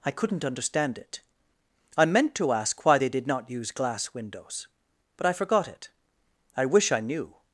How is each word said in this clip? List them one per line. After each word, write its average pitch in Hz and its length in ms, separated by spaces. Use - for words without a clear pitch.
I 143 80
couldn't 196 340
understand 131 520
it. - 240
I 160 80
meant 233 300
to 143 180
ask 107 320
why 151 120
they 131 140
did 123 180
not 127 220
use 120 220
glass 120 420
windows, 104 540
but - 80
I 180 80
forgot 202 340
it. - 220
I 131 100
wish 196 260
I 123 80
knew. 123 360